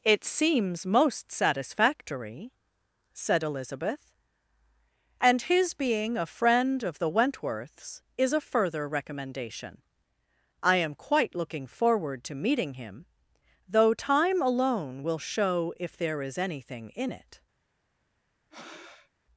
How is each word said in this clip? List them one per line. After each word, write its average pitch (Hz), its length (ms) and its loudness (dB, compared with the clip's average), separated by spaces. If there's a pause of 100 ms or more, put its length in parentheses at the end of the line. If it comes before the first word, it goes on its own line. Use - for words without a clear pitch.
"It 214 200 4
seems 226 600 0
most 233 480 2
satisfactory," 147 1200 -2 (580)
said 170 300 0
Elizabeth, 151 720 -6 (1040)
"and 247 240 6
his 359 320 2
being 233 420 -2
a 170 80 -2
friend 247 560 2
of 190 160 -4
the 160 120 0
Wentworths 151 920 -2 (160)
is 254 160 2
a 302 80 0
further 160 480 -2
recommendation. 135 920 -8 (800)
I 185 140 4
am 156 180 -2
quite - 400 0
looking 160 320 -6
forward 175 560 0
to 147 120 -10
meeting 170 400 -2
him, 120 300 -12 (600)
though 220 260 6
time 330 480 2
alone 240 640 0
will 160 160 -2
show 180 560 -2
if - 220 -8
there 156 240 -4
is 135 160 -6
anything 135 540 -6
in 247 200 -6
it." - 300 -16 (2000)